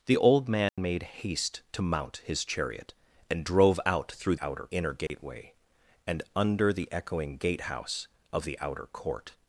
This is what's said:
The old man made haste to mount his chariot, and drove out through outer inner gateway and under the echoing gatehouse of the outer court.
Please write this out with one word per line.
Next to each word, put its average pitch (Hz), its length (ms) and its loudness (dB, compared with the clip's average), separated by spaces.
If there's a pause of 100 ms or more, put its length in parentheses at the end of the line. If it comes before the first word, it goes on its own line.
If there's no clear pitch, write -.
The 131 100 6
old 131 320 6
man 104 320 0
made 87 220 -2
haste - 580 -6 (120)
to - 80 -4
mount 78 440 -2
his - 180 -4
chariot, - 500 -6 (360)
and 82 140 -2
drove 95 420 8
out 90 260 0
through - 280 0
outer 71 300 -6
inner 82 220 -2
gateway 69 640 -8 (520)
and 82 160 -2 (120)
under 104 380 2
the 90 180 -2
echoing 80 460 -4
gatehouse - 720 -4 (240)
of 82 120 -2
the 76 160 -6
outer 71 320 -6
court. - 420 -8 (160)